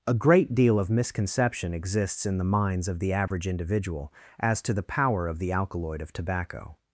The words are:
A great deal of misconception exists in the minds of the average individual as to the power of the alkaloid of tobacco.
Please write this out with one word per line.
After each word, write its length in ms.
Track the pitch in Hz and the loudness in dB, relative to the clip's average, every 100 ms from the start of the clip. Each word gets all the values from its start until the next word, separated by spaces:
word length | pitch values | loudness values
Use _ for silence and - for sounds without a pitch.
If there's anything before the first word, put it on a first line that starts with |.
| - | 0
A 80 | |
great 400 | 120 143 175 - | 2 6 6 6
deal 240 | 123 123 107 | 4 6 6
of 100 | 92 | 4
misconception 840 | 113 123 - 98 - 120 - 87 | 0 0 -2 -2 2 0 0 -6
exists 500 | 85 92 104 98 - | -4 -2 0 -2 -2
in 140 | 104 95 | -2 0
the 40 | |
minds 440 | 92 101 101 92 90 | 2 2 2 0 -2
of 100 | 85 | -2
the 140 | 95 | -2
average 340 | 95 95 92 92 | 0 0 -2 -2
individual 640 | 90 85 107 95 78 71 - - - | -4 -2 -2 -2 -6 -10 -16 -20 -4
as 220 | 113 110 | -2 -2
to 100 | - | -2
the 100 | 104 | -2
power 460 | - - 135 101 85 | -2 -2 0 0 -2
of 100 | 82 | -2
the 140 | 90 | -2
alkaloid 480 | 92 95 87 82 78 | -2 -2 -4 -6 -6
of 100 | 80 | -8
tobacco. 680 | - 87 90 87 - - - _ | -8 -4 -4 -4 -10 -14 -18 _